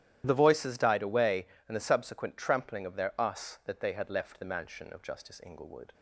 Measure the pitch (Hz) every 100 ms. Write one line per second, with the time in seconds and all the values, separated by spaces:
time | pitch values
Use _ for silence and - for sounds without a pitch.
0 | _ _ 131 135 151 156 135 120 117 104
1 | 101 117 113 92 90 - - 110 - 127
2 | - 113 113 - - 131 - 107 92 95
3 | 95 - 113 95 - - - 98 104 95
4 | 101 98 - - 95 90 - - 82 85
5 | - 65 - - - 82 76 67 - _